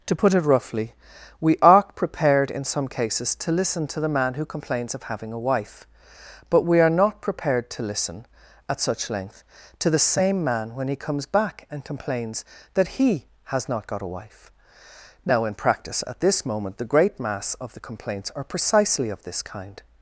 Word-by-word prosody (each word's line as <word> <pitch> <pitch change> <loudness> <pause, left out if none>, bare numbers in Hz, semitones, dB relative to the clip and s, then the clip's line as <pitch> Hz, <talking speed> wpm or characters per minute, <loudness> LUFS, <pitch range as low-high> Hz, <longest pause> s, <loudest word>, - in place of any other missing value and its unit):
To 190 - +1
put 195 +3 +4
it 185 - +5
roughly, 120 -6 +1 0.5
we 160 0 +4
are 190 +4 +11
prepared 155 -8 +1
in 140 - -6
some 135 0 -2
cases 120 -1 -1
to 165 - -4
listen 170 -3 0
to 155 - -6
the 155 - 0
man 130 -4 0
who 155 +3 -5
complains 125 -6 -5
of 135 - -10
having 110 0 -8
a 115 - -7
wife. 120 -4 -3 0.6
But - - +6
we 170 0 +4
are 165 -1 +7
not 205 +5 +2
prepared 140 - -2
to - - -7
listen, 105 -2 -4 0.4
at - - -3
such - - -1
length, 100 +1 -8 0.4
to 170 - +2
the 160 - +3
same 190 +4 +3
man 115 -3 -2
when 135 +1 -5
he 140 - -2
comes 145 0 -5
back 200 +1 -1
and 145 -2 -10
complains 120 -5 -6 0.3
that 190 -2 +3
he 235 - +1 0.2
has 130 -4 -3
not 110 -6 -4
got 100 -1 -7
a - - -6
wife. 90 0 -13 0.7
Now 115 - +3
in 105 -1 -3
practice - - -1
at - - -11
this 185 +2 +3
moment 105 -1 -5
the 120 - -5
great 155 - +3
mass 105 -2 -3
of - - -12
the - - -15
complaints 105 -2 -8
are 140 - -7
precisely 180 - +2
of 100 -2 -10
this 90 - -4
kind. 100 -1 -13
135 Hz, 195 wpm, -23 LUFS, 110-170 Hz, 0.7 s, are